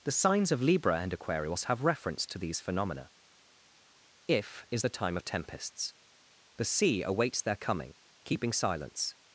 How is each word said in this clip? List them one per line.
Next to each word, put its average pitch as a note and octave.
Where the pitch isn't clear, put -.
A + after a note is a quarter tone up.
The C#3+
signs G3
of B2+
Libra C3+
and F2+
Aquarius D#2+
have B2
reference C#3
to -
these E2
phenomena. F2+
If -
is A#2
the B2+
time F2+
of F2
tempests. -
The A#2
sea B2+
awaits G#2+
their G#2
coming, E2+
keeping -
silence. -